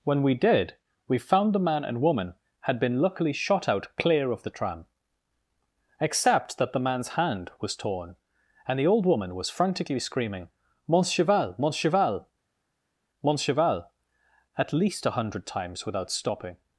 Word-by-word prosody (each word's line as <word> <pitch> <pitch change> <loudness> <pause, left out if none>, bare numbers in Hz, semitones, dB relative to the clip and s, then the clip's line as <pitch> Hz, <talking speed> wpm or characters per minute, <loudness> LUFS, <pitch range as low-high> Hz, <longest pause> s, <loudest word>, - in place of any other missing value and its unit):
When 145 -1 +2
we 135 -1 +5
did 125 - +3 0.3
we 130 -1 +2
found 200 - +3
the 205 - +3
man 160 -5 +1
and 120 0 -4
woman 120 - +1 0.3
had 130 -3 -1
been 125 +1 +1
luckily 180 -5 +1
shot 195 +6 +1
out 100 - 0
clear 150 -6 +3
of 115 - -5
the - - -7
tram, 85 -6 -6 1.1
except - - +3
that - - -1
the 135 - +1
man's 125 -1 -2
hand 130 - -2
was - - -4
torn, 90 -3 -6 0.5
and 130 +1 -1
the 140 - +3
old 215 +1 +4
woman 100 - +1
was 90 - -4
frantically 175 -6 -1
screaming, 100 -8 -4 0.4
"Mon 170 +4 +5
cheval, 180 +3 +3
mon 150 +4 +2
cheval, 165 +5 +1 1.0
mon 150 +1 +3
cheval," 145 - +1 0.7
at - - -1
least 185 +5 0
a 105 - +1
hundred 110 -5 -4
times 90 0 -6
without - - -5
stopping. 90 0 -4
140 Hz, 160 wpm, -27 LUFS, 105-170 Hz, 1.1 s, we